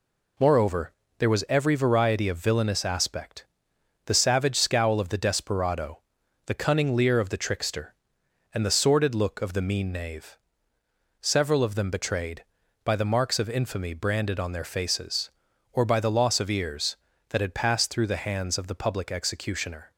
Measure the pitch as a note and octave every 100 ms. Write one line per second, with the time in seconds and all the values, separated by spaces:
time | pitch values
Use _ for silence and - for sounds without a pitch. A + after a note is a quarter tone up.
0 | _ _ _ _ C#3 C#3 G#2 F2+ D#2 _
1 | _ _ A#2 G#2+ - C#3 D3 C#3+ C3 A#2
2 | A#2 A2 G2 E2+ A2+ A2+ G#2+ F#2+ F#2+ F2+
3 | - D#2+ - - _ _ _ _ _ _
4 | - G#2+ C3 B2+ C#3 B2 - A#2+ A2+ G#2+
5 | F#2+ G2+ G#2 - - G2 F2+ E2+ D2+ D#2+
6 | _ _ _ _ - C3 - D3+ D3 A#2+
7 | B2 A#2+ G2+ - - G2+ - - - _
8 | _ _ _ _ _ A#2 G2+ - C#3 D3
9 | D3 A2+ G2+ - G#2 F#2 F#2 G2+ F#2+ F2
10 | E2+ D#2+ - - _ _ _ _ _ _
11 | _ _ - D3 D3 D3 A#2 G#2 G2 F#2
12 | - F#2 E2+ E2 - _ _ _ - G#2+
13 | G#2 A#2 B2+ - G#2+ B2 B2 G2+ F2+ E2
14 | G2+ G#2+ G#2 F#2 F2+ F2 F2 F#2+ F2+ -
15 | E2+ - - _ _ _ _ - A2+ A2+
16 | A2 A2 A#2+ - G2+ G2+ E2 D2 - -
17 | _ _ _ A2 G2+ - A#2 A#2 - -
18 | G#2+ F2+ G#2 G2 F#2 F2+ F#2 F#2+ A2+ G2
19 | F2+ F2+ - - - F#2+ F#2 D#2+ -